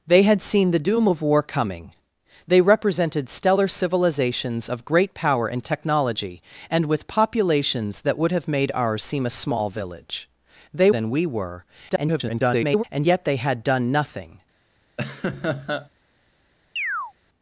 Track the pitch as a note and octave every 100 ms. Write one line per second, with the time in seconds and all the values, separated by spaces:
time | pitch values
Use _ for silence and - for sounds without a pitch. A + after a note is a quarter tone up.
0 | - F3+ G3+ G#3 - G#3 F#3 E3+ D3 A3+
1 | G#3+ D#3+ D3+ D3 - C#3+ G#2+ E2+ E2+ _
2 | _ _ _ _ - F3+ F3+ A3 G#3 E3+
3 | E3 D3+ C3+ - F#3 G3 G3 - F3+ F3+
4 | F3+ C#3 B2 A#2+ B2+ A#2 - A#2+ - D#3+
5 | G3 - D#3 C3 A2+ B2 - D#3 D#3+ D3+
6 | C3 A2+ G2 F2+ _ - - E3 D3+ D3+
7 | - - A3 A3+ F#3+ D3 D3 B2+ G#2 G2
8 | A2+ B2+ E3 F3+ D3+ C#3+ C#3 - A#2 G#2+
9 | - C#3+ B2 - - A#2 G#2 G#2+ F#2 E2+
10 | - - - _ _ - - D3 F#3+ A#2+
11 | A2 C#3 F3 A2+ F2+ F2+ _ - - -
12 | D3+ D#3+ A#2+ A2+ B2+ B2 D3 G#3 A#3 D3
13 | D3+ F3+ D#3 C#3 C#3+ A#2+ B2 B2+ A#2+ C#3+
14 | C#3+ G2+ E2 E2+ _ _ _ _ _ -
15 | C3 - F3+ C3+ E3 C#3 - C#3+ - _
16 | _ _ _ _ _ _ _ - A#5+ C6+
17 | B5 _ _ _